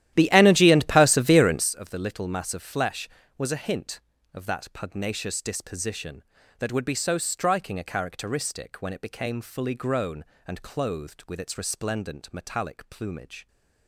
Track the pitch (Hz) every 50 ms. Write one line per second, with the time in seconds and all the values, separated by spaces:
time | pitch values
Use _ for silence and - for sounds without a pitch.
0 | _ _ _ - 160 - - 190 202 202 185 - 180 170 160 151 - - - 156
1 | 151 139 - 135 123 143 165 165 123 90 80 - - - - - 101 - - 90
2 | 92 104 - - 98 92 92 92 90 - - 90 - - - 139 135 107 - -
3 | - - - _ _ _ _ - 135 127 151 143 - - 185 101 - - - -
4 | _ _ _ _ _ _ - 92 92 101 95 - - - _ - - 92 - 101
5 | 98 107 107 - - 101 - - _ - 98 - - - 104 92 - 113 101 -
6 | - 80 71 - _ _ _ _ _ _ _ _ 123 113 120 135 123 143 135 -
7 | - 180 170 170 - - - - - 180 190 190 - - 101 92 85 - - 101
8 | 90 87 - - - 101 127 147 143 - - 80 - - - - - 92 95 -
9 | - 107 - - 123 120 117 120 117 - - - 127 127 127 123 - 127 135 127
10 | 104 87 78 76 76 _ _ _ _ - 92 - - - - 143 139 113 87 78
11 | 73 73 - - - - 87 82 92 - - - 98 - - _ 110 107 110 110
12 | 101 - 76 71 - - - 90 - - - 120 104 78 - - - _ - -
13 | 113 101 90 71 64 _ - - - _ _ _ _ _ _ _ _